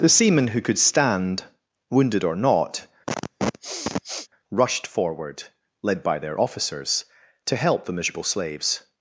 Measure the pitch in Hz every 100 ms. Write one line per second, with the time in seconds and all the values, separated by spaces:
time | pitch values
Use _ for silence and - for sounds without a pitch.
0 | 165 - 220 160 123 113 117 104 - 156
1 | 135 95 92 92 - _ _ _ _ 127
2 | 131 104 87 87 131 92 76 - - _
3 | - - - _ 196 - - 349 302 -
4 | - - - _ _ 98 123 - - -
5 | 87 78 76 73 - _ _ _ 104 92
6 | 87 76 76 76 123 - - 73 69 -
7 | - _ _ _ - 120 165 127 - 90
8 | 80 85 - 104 82 76 - - _ _